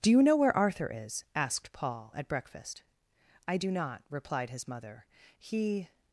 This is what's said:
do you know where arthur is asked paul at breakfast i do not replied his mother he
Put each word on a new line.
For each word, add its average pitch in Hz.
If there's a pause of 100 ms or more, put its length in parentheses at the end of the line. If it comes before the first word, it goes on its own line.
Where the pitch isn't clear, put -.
do 214
you 254
know 302
where 285
arthur 190
is 110 (100)
asked -
paul 117
at 143
breakfast - (680)
i 185
do 185
not 156 (100)
replied 135
his 123
mother 113 (300)
he 208 (240)